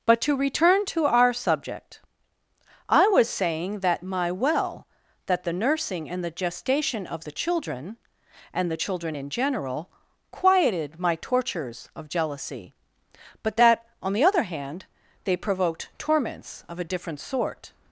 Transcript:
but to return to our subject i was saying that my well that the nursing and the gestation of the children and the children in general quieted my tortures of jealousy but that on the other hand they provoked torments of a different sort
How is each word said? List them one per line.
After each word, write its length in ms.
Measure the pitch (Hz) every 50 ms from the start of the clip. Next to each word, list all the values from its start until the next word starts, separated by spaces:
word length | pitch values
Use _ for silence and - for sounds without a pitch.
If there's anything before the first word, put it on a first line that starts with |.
| _
but 140 | - 233 226
to 140 | - - 285
return 500 | 262 277 277 - - 311 349 381 403 415
to 200 | - - 330 311
our 260 | 269 233 240 247 247
subject 680 | 240 - - 196 160 147 - 135 104 92 _ _ - - _ _ _ _ _ _ _ _ _ _ _ _ _ _ - _ _ -
i 180 | - 262 359 440
was 200 | 415 294 226 -
saying 520 | - - 190 170 160 156 170 190 208 202
that 200 | 185 180 175 -
my 300 | 170 190 190 185 175 175
well 560 | 180 185 233 294 330 254 139 110 85 - - _ _ _ _ _ _ _ _
that 160 | - 185 180 -
the 100 | 170 170
nursing 560 | 180 214 262 311 302 - - 196 170 160 123
and 140 | 165 180 175
the 80 | 170
gestation 760 | 165 - 185 175 - - - - 262 302 294 - - 214 185
of 180 | - - 160 -
the 80 | 151
children 680 | - - - 330 349 339 - 165 135 123 135 185 226 _ _ _ _ _ _ _ - - - -
and 200 | - 180 185 170
the 100 | 165 165
children 380 | - - 185 175 170 165 156
in 140 | 143 135 143
general 600 | - 233 254 285 277 196 139 131 127 143 175 _ _ _ _ _ _ _ _ _
quieted 720 | - - - 370 381 370 349 240 196 170 151 143 156 156
my 160 | 180 175 165
tortures 760 | - - - 254 254 247 - - 175 143 120 113 - - - _
of 140 | - 156 151
jealousy 640 | - 170 160 156 143 135 - - 147 117 90 - _ _ _ _ _ _ _ _ - - - - - _
but 140 | - 220 -
that 320 | - 247 233 233 - - _ _ _
on 140 | - 190 196
the 100 | 208 269
other 200 | 370 392 330 226
hand 420 | 170 170 143 139 135 151 190 - _ _ _ _ _ _ _ _
they 120 | 202 180
provoked 540 | 180 - 220 196 180 185 170 160 - - - _
torments 680 | _ - - 311 302 247 156 98 80 - - - - -
of 100 | - 175
a 100 | 170 175
different 320 | 160 185 175 - 180 151 143
sort 520 | - - - 262 208 123 - _ - - _ _ _ _